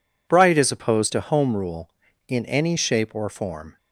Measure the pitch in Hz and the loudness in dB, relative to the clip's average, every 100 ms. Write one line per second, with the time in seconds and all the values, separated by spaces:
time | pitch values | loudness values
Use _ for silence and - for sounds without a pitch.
0 | _ _ _ 170 185 156 131 127 - 110 | _ _ _ 4 6 4 2 -2 0 0
1 | 107 113 - 151 135 104 92 82 82 _ | 0 -2 -2 0 0 -2 -4 -8 -12 _
2 | _ _ _ 127 110 135 165 170 - 117 | _ _ _ -6 -2 -2 -2 -2 -2 -2
3 | 110 110 104 - 101 78 78 _ _ | -2 -6 -8 -6 -8 -8 -14 _ _